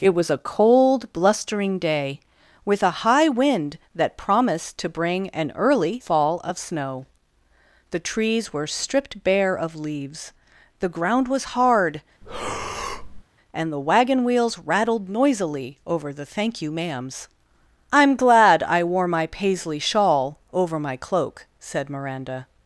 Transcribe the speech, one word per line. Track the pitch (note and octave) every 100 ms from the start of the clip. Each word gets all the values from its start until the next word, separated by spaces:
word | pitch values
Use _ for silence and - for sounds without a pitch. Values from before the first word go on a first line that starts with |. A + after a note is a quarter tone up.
It | F#3+
was | F3 E3
a | C#3+
cold | - - G#3+ B3 C4 C4 -
blustering | E3 F#3 G#3+ - G#3 G3 F#3
day | E3 D3+ C#3 C#3 _ _ _ _
with | - G3+
a | F#3 D#3+
high | A3+ C4+ D#4+
wind | A#3+ C#4 A3+ D3 D#3 _
that | E3+ D3+ -
promised | - G#3 B3 E3 - -
to | F3
bring | E3 E3+ F3+ F#3+
an | - D3+
early | - A3 C#4 E3 A#3+
fall | - D#3+ D3 E3+
of | - F3+
snow. | - D#3+ C3+ C3 C3+ _ _ _ _ _ _ _ _
The | F3
trees | - - A3 A3+ G#3
were | D3
stripped | D3 - - C4+ C#4 G3+
bare | F#3 F#3+ F#3+
of | F#3 D#3+ D#3+
leaves, | D3+ D3+ C#3 D#3 - _ _ _ _ _
the | F#3
ground | E3 E3+ B3 B3+
was | C4+ -
hard, | B3 B3+ A#3 E3+ D3 _ _ - - - - - - - - - - - _ _
and | - E3
the | C#3+
wagon | C#3 G3+ B3+ C4
wheels | B3 B3 A#3 G3+
rattled | D3+ F3+ A3+ A3+ F#3+
noisily | G#3+ C#4 A3+ E3+ D3 B2+ C#3+ -
over | E3 D3
the | C#3+ C#3+
thank | - A3 A3+
you | D3+
ma'ams. | D#3+ E3+ C3 C3 - - _ _ _ _ _ _
"I'm | C#4+ C#4+ B3+
glad | B3+ A#3 G#3 E3
I | - F3
wore | F3 F3+ F3+
my | E3 D#3+
Paisley | - G3 F#3 E3+ D3+
shawl | - A3 G3 D3 C3+ D3 _
over | F3+ F3 D#3+
my | D3 C3
cloak," | - F#3 C3+ - - _
said | - D#3+ C#3
Miranda. | C#3+ C#3 C3 C3 C3 B2+ _